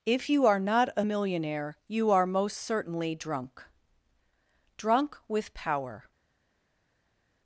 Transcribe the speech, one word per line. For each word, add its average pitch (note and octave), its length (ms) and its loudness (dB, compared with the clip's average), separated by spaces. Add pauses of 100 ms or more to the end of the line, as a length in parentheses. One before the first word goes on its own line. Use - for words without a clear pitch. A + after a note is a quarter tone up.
"If B3+ 260 0
you C#4+ 160 4
are G3+ 140 6
not A3 360 2
a G#3 80 0
millionaire, E3+ 760 -2 (100)
you A3 240 0
are F#3 160 6
most G3 300 0
certainly E3+ 580 -4
drunk." C#3+ 480 -8 (1120)
"Drunk B3 400 2 (100)
with G#3+ 280 -4
power. C3+ 500 -4 (1400)